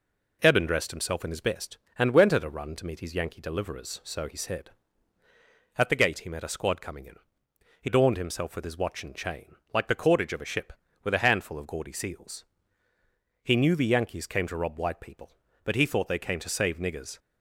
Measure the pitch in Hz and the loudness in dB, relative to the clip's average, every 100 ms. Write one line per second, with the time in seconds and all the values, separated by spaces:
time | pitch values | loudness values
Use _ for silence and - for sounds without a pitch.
0 | _ _ _ _ 160 117 82 80 - 82 | _ _ _ _ 6 6 2 -2 -2 -6
1 | - 90 82 80 117 - - - _ - | -4 -4 -4 -4 -4 -4 -10 -14 _ 0
2 | 123 131 208 139 78 73 73 - 87 80 | 6 8 8 4 0 -8 -8 -8 -8 -8
3 | 85 87 85 - 82 85 101 65 60 - | -6 -4 -4 -6 -4 -4 -4 -8 -10 -12
4 | - - 76 - - 90 - _ _ _ | -8 -6 -6 -8 -8 -8 -10 _ _ _
5 | _ _ _ _ _ _ _ - 123 131 | _ _ _ _ _ _ _ 0 0 4
6 | 101 80 90 80 85 - 101 90 - 73 | 2 2 -8 -8 -8 -2 0 0 -6 -12
7 | 65 - _ _ _ _ _ _ - 131 | -16 -20 _ _ _ _ _ _ 0 4
8 | 131 92 87 - 87 - 82 82 90 - | 4 2 -4 -6 -6 -6 -10 -4 -4 -4
9 | 78 - 95 73 - - _ 113 - 117 | -12 -8 -8 -8 -14 -20 _ -4 0 2
10 | 160 170 87 80 73 - - - _ _ | 4 4 2 -6 -6 -8 -8 -20 _ _
11 | 104 95 120 104 - 76 73 82 71 - | -2 2 4 2 0 -12 -8 -8 -8 -8
12 | 101 82 - - _ _ _ _ _ _ | -8 -10 -14 -16 _ _ _ _ _ _
13 | _ _ _ _ - 120 143 170 117 120 | _ _ _ _ 2 4 6 4 4 4
14 | 113 85 - 101 90 85 85 78 85 85 | 2 -6 -4 -2 -2 -2 -4 -2 -4 -4
15 | - - - _ _ _ - 110 147 110 | -14 -16 -20 _ _ _ -4 0 2 2
16 | 92 90 - 90 - - 98 80 90 76 | 0 -2 -2 -4 -4 0 0 0 -4 -4
17 | 65 - _ _ | -12 -18 _ _